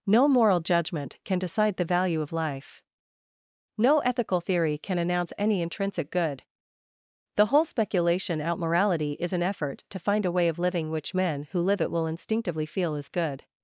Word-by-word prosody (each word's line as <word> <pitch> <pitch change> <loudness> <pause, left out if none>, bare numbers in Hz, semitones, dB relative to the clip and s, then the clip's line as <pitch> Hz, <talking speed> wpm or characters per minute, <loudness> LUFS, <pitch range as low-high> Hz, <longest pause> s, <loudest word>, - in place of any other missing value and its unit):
No 230 +8 +6
moral 225 -9 +5
judgment 165 -3 -1
can 190 - -1
decide 185 +3 0
the 180 - 0
value 175 -2 +1
of 150 +1 -6
life. 155 -4 -5 0.9
No 265 +8 +5
ethical 240 -9 0
theory 165 -4 0
can 180 +3 -4
announce 175 0 -1
any 205 -3 +1
intrinsic 170 -2 -3
good. 160 -7 -1 0.9
The 210 +1 +5
whole 300 +4 +5
speculation 180 - 0
out 170 +2 -2
morality 165 -3 +1
is 175 +1 -2
an 175 -1 +1
effort 165 -7 -3
to 190 - -5
find 205 +2 +1
a 175 - +1
way 175 -1 +2
of 165 +1 -2
living 175 -3 -1
which 160 +3 -4
men 160 -6 -1
who 175 -2 0
live 200 +3 +1
it - - 0
will 165 -1 0
instinctively 170 -1 -2
feel 160 -1 -2
is 145 -1 -7
good. 155 -6 -3
175 Hz, 180 wpm, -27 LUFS, 160-195 Hz, 0.9 s, No